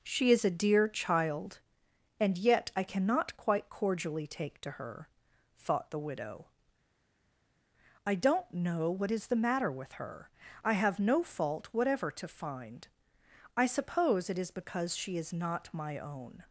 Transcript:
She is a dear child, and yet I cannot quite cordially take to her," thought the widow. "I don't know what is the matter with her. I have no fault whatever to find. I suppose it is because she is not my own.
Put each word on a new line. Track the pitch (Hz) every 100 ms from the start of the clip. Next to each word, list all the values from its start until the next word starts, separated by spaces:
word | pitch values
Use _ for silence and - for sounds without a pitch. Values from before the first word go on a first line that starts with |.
She | - - 254
is | 233
a | 202
dear | 170 208 208 214
child, | - - 170 160 147 196 - _ _ _ _ _ _
and | 202 175
yet | 220 233 -
I | -
cannot | 185 196 190 269 - -
quite | - 202 -
cordially | - 202 180 165 156 151
take | - 147 -
to | 147
her," | - 120 107 156 _ _ _ _ _
thought | - 151 -
the | 151
widow. | 147 127 110 98 - _ _ _ _ _ _ _ _ _ _ _ _ _ _ _
"I | -
don't | 196 262 349 -
know | 175 175 170 160
what | 190 202
is | 220 -
the |
matter | 233 233 262 208
with | 131 131
her. | - - - - _ - -
I | 220
have | 208 208 185
no | 202 302
fault | 339 - 151 156 -
whatever | 226 262 269 156
to | - 170
find. | - 156 131 113 117 - _ _ _ _ - - -
I | 254
suppose | - 269 - 339 190 180
it | 180
is | 180
because | - - 185 170 -
she | - 175
is | 156
not | 170 170 170 -
my | 160 151 143
own. | 147 139 120 - -